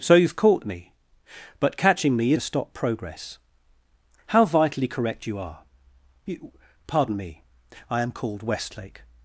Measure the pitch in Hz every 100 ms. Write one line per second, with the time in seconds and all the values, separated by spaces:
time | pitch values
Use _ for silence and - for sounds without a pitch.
0 | - 175 170 - 220 196 107 87 - _
1 | _ _ _ - - _ 143 - 190 185
2 | 147 120 117 156 - 143 - - 127 110
3 | 85 - - - _ _ _ _ _ _
4 | _ _ - 226 202 156 156 139 127 -
5 | 117 113 113 101 90 76 _ _ _ _
6 | _ _ - 175 - _ _ _ - 156
7 | 127 101 92 76 _ _ _ - - 120
8 | 120 - 117 104 110 107 - - 98 -
9 | - -